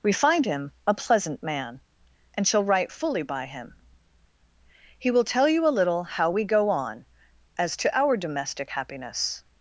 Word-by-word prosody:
We 205 -1 +3
find 295 +6 +4
him 140 -1 -4 0.2
a 210 - +4
pleasant 195 - 0
man; 135 -5 -5 0.5
and 205 -1 0
shall 210 -1 +4
write 195 -2 +2
fully 315 -3 -3
by - - -6
him. - - -13 1.2
He 250 - 0
will 245 0 +5
tell 255 +5 +3
you 320 +1 +3
a - - +7
little 180 - +1
how 170 -1 0
we 210 +5 0
go 210 0 +3
on, 200 - -3 0.5
as 175 -1 -1
to - - 0
our 270 -1 +4
domestic 140 - -5
happiness. 130 -3 -4
195 Hz, 170 wpm, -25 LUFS, 150-245 Hz, 1.2 s, a